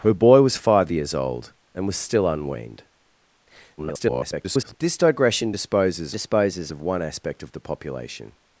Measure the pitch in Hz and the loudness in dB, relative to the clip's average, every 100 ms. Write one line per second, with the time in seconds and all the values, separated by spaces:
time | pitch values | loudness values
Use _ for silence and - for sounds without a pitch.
0 | 107 98 117 135 135 - - 104 87 85 | 2 6 8 8 8 2 4 4 4 -2
1 | 73 78 65 60 - _ _ - 98 95 | -2 -4 -4 -6 -12 _ _ -8 -6 -4
2 | - 113 90 78 71 62 57 53 _ _ | 0 2 2 -2 -6 -8 -12 -18 _ _
3 | _ _ _ _ _ - - - 78 73 | _ _ _ _ _ -20 -20 -10 -10 -4
4 | - 62 - 76 92 135 - - 170 - | -2 -2 -6 -8 -4 -4 -4 -6 -4 2
5 | 170 135 127 - 113 101 - 101 95 85 | 2 4 2 2 -4 -4 -2 0 0 -2
6 | 78 104 - 110 101 90 78 73 80 90 | -8 -8 -2 0 0 -2 -10 -8 -6 -4
7 | 80 - 76 69 76 - - 76 78 65 | -6 -6 -10 -10 -14 -14 -10 -10 -8 -10
8 | 60 - 53 _ _ _ | -12 -16 -18 _ _ _